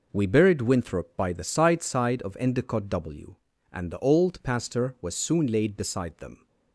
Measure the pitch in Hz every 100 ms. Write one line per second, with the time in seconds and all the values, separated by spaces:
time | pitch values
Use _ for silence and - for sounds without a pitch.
0 | _ 101 98 123 190 160 113 131 - 90
1 | - - 92 87 85 - 165 170 - 127
2 | 120 123 98 - 127 123 123 113 101 95
3 | 82 76 82 - _ _ _ - 87 -
4 | 135 156 180 - - 123 - 123 127 -
5 | 87 - - 165 139 110 107 101 98 -
6 | 87 - 65 57 _ _ _